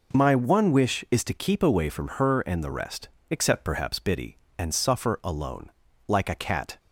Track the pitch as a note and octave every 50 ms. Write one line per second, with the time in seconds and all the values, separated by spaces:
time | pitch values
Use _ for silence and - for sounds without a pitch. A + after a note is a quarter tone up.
0 | _ _ - C3 C#3 C#3+ C#3 B2+ B2 A#2+ F3+ G#3+ G#3+ F#3 C3+ C3+ C3 A#2+ - -
1 | - _ - A#2 - - G2 - - - G3+ - G3+ D#3+ A2 F2 D#2 D2+ - -
2 | D2 C#2 - - C3+ C3+ C3+ B2+ - - F2+ E2+ D#2 C#2+ C2 A#1+ G1+ - - -
3 | - - _ _ _ _ D#3+ - - - A#2+ - _ - D2 - C#2+ - - -
4 | _ G2+ F2 C2+ A#1+ A1 - _ _ _ _ - E2+ D#2+ - - - - B2+ -
5 | - A#2+ G#2 - - F2+ D#2+ D2 D2+ C2 A#1+ - G1+ - _ _ _ _ _ _
6 | _ - G#2 G2 F#2+ - E2+ - - - G2 D2 - - - _ _ _